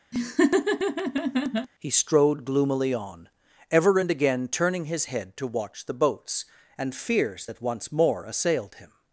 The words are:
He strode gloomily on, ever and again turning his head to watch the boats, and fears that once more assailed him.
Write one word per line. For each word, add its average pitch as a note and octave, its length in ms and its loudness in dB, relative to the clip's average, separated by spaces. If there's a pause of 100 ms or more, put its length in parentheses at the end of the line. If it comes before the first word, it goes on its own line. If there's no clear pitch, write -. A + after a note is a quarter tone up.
(1800)
He D3 120 -8
strode D3 540 4
gloomily C3+ 500 0
on, F#2+ 360 -10 (400)
ever F#3 300 6
and F3+ 120 2
again C3 380 2
turning F3 380 0
his D#3 200 -4
head G2+ 300 -6
to C3+ 100 -6
watch A2+ 400 -6
the C3 80 -6
boats, B2 520 0 (320)
and C3+ 180 -4
fears C#3+ 500 -2
that - 180 -12
once A#2+ 300 -6
more C#3+ 340 2
assailed A2+ 500 -2
him. - 180 -20 (180)